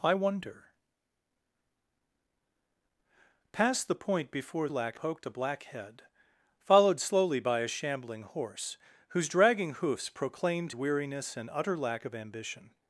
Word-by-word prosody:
I - - +5
wonder" 195 0 -3 2.8
Past 235 +4 +2
the - - +1
point 190 -7 -2
before 150 +3 -3
lack 115 -5 -3
poked 160 0 -6
a - - -6
black 135 +3 -4
head, - - -14 0.6
followed 195 -1 +8
slowly 185 -9 +3
by 120 -1 +1
a 120 - -1
shambling 120 -4 -4
horse 95 - -7 0.3
whose 175 -3 0
dragging 190 0 +6
hoofs 120 - -2
proclaimed 170 +3 -3
weariness 140 +1 -2
and 115 -2 -9
utter 160 +5 -1
lack 115 -5 -3
of 130 -3 -8
ambition. 110 0 -10
145 Hz, 125 wpm, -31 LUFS, 120-180 Hz, 2.8 s, followed